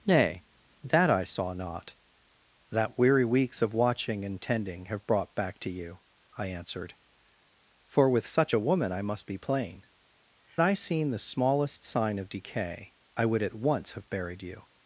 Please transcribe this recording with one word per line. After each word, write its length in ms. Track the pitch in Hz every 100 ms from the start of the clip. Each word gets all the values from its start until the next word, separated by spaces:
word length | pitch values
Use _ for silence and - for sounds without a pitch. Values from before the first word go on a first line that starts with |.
"Nay; 380 | - 165 90 87 _ _ _ _
that 260 | 131 160 175
I 140 | 98
saw 300 | 92 - 92
not! 420 | 92 92 85 - - _ _ _ _ _ _ _
That, 280 | 110 110 -
weary 280 | 127 135
weeks 360 | 117 127 127 -
of 120 | 110
watching 520 | 113 120 120 - 104
and 160 | 101 95
tending 440 | - 117 98 87
have 200 | 90 107
brought 300 | - 104 92
back 240 | - 95 -
to 100 | 98
you," 300 | 90 85 90 _ _ _ -
I 100 | 95
answered 480 | 90 87 90 87 - _ _ _ _ _ _ _ _ _
for 180 | - 135
with 160 | 120
such 300 | - - 156
a 60 | 113
woman 320 | 110 180 104
I 100 | 92
must 240 | 101 104 -
be 100 | 98
plain! 480 | - 135 98 95 _ _ _ _ _ _ _ -
"I 140 | 175
seen 360 | 196 - 160 151
the 80 | 110
smallest 680 | - - 127 143 143 - -
sign 320 | 123 110 101
of 100 | 98
decay, 680 | 101 - 120 90 87 98 _ _ -
I 80 |
would 180 | 113 110
at 120 | 101
once 380 | 110 131 123 -
have 180 | - -
buried 320 | 98 87 90
you." 240 | 90 - - _